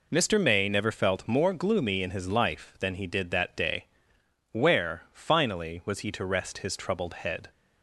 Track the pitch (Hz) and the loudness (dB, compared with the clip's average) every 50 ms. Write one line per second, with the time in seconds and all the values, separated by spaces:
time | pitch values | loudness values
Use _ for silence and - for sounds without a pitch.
0 | _ _ - 165 175 - 220 214 190 131 107 98 98 101 101 101 101 110 - - | _ _ 0 0 2 2 2 4 6 6 6 4 4 2 0 2 2 0 0 2
1 | 110 98 95 - - - 113 135 165 190 190 143 - 196 226 208 143 104 95 95 | 2 2 2 0 -2 0 2 2 2 2 0 0 0 2 2 2 2 0 0 0
2 | 92 90 90 101 90 92 98 117 113 90 76 - - - _ _ 95 95 92 92 | -2 -2 -4 -6 -4 0 2 2 2 2 0 -4 -12 -20 _ _ -4 -4 -2 -4
3 | 101 87 - 98 92 87 95 90 90 - _ - 87 80 - - - _ _ _ | -6 -4 -2 -4 -2 0 -2 -2 -2 -2 _ -2 -2 -2 -2 -6 -10 _ _ _
4 | _ _ _ _ _ _ _ _ _ _ - 110 131 170 165 110 87 82 82 87 | _ _ _ _ _ _ _ _ _ _ -2 2 4 4 4 2 0 -2 -6 -10
5 | - _ _ - - - 151 165 151 117 98 85 82 80 85 85 - - 101 - | -12 _ _ -20 0 2 4 4 4 0 -2 -4 -6 -6 -8 -6 -4 -6 -6 -4
6 | - 104 90 - 98 92 95 92 - - - - - 98 - - - - 95 87 | -4 -6 -6 -4 -4 0 0 -2 -2 -4 -12 -8 -8 -8 -8 -6 -4 -4 -4 -4
7 | 87 85 - - - 87 82 - - - _ _ _ _ _ _ | -4 -8 -8 -6 -6 -6 -6 -6 -10 -16 _ _ _ _ _ _